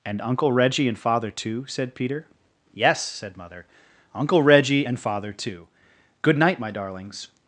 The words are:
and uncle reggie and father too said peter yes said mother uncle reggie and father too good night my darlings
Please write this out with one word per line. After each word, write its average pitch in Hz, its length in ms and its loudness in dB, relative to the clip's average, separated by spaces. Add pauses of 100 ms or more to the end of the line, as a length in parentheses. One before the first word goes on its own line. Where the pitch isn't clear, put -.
and 101 160 -6
uncle 127 300 0
reggie 127 360 2
and 110 100 -2
father 113 340 -2
too 113 360 -8
said 127 280 -8
peter 135 320 -6 (460)
yes 139 300 2
said 98 320 -12
mother 87 300 -16 (480)
uncle 147 300 2
reggie 139 440 6
and 120 140 -4
father 104 340 -6
too 92 340 -10 (540)
good 151 160 2
night - 220 2
my 110 120 -6
darlings 98 580 -10 (180)